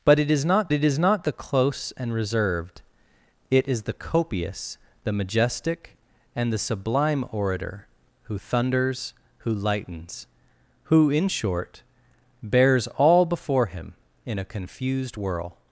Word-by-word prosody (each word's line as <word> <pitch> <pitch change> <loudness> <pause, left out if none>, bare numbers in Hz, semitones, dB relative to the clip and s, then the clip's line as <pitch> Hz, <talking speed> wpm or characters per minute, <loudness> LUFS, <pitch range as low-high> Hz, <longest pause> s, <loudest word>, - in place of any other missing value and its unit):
But 145 0 +8
it 150 0 +2
is 145 -2 +3
not 185 +1 +2
it 150 0 +2
is 145 -2 +3
not 185 +3 +3
the 150 - 0
close 135 +2 -1
and 120 -3 -4
reserved; 100 -6 -1 0.7
it 130 +1 +4
is 120 -5 -1
the - - -4
copious, 100 - -3 0.2
the 105 - -2
majestic, 115 - -1 0.4
and 120 -1 -1
the 110 - -1
sublime 130 +7 0
orator, 100 -1 -4 0.4
who 105 -3 -6
thunders, 130 +3 -1 0.3
who 115 - -2
lightens, 100 -5 -4 0.6
who, 155 -2 +6
in 155 +7 +2
short, 90 - -3 0.6
bears 125 +2 +4
all 170 +6 +6
before 140 -8 0
him 90 -4 -12 0.3
in 105 - -4
a 95 - -4
confused 125 +5 -5
whirl. 90 -4 -5
120 Hz, 135 wpm, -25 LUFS, 100-145 Hz, 0.7 s, But